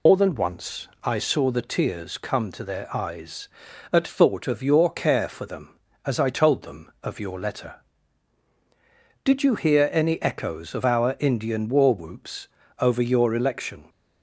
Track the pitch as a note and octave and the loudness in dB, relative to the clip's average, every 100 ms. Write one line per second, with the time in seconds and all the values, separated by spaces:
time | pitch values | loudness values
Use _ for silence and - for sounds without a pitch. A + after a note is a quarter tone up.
0 | D#3+ F#3 G3 A#2+ F2+ F2+ - - - _ | 6 6 4 0 -4 -4 -12 -12 -16 _
1 | - A2+ - D#3 C3 B2 - - C#3+ E2+ | -4 -2 -2 0 0 0 -4 -2 -2 -4
2 | E2 - - C3 G#2+ - G2 F#2+ - A#2 | -10 -12 -4 -2 -2 -6 -8 -8 -6 -6
3 | F#2 E2+ D#2+ - - - - - - E3+ | -6 -8 -14 -16 -18 -20 -20 -20 0 0
4 | - - D#3 G2 - A2 C3 D3 E3+ - | 0 4 4 4 -6 -4 2 4 4 0
5 | D#3 B2+ F#2+ - G#2 E2 D2+ _ _ _ | 0 0 -2 -8 -10 -10 -12 _ _ _
6 | - B2 C3+ - D#3 A#2 - E2+ - _ | -6 -2 -2 4 2 2 -6 -16 -18 _
7 | A2 G2+ G2+ F#2 G#2 - - - _ _ | -10 -8 -8 -6 -6 -8 -16 -18 _ _
8 | _ _ _ _ _ _ _ _ _ _ | _ _ _ _ _ _ _ _ _ _
9 | _ _ - C4+ C#4 A3+ D#3+ D3 D3 D#3 | _ _ 0 2 2 2 4 4 4 2
10 | D#3+ E3 C#3 - F#2 D#2+ E2 A#2 B2 A#2+ | 0 0 -2 -2 -6 -6 -8 -2 2 2
11 | A#2+ - C#3+ A#2 A2+ A2 A2 C#3 C#3 G2 | 0 0 0 0 -2 -2 0 4 4 2
12 | E2 F2+ - - - _ _ - B2+ A#2+ | -6 -14 -14 -16 -18 _ _ 0 0 2
13 | A#2+ B2 A#2 A#2 B2+ - - F#2 D#2+ _ | 0 2 2 0 -2 -4 -10 -12 -20 _
14 | _ _ | _ _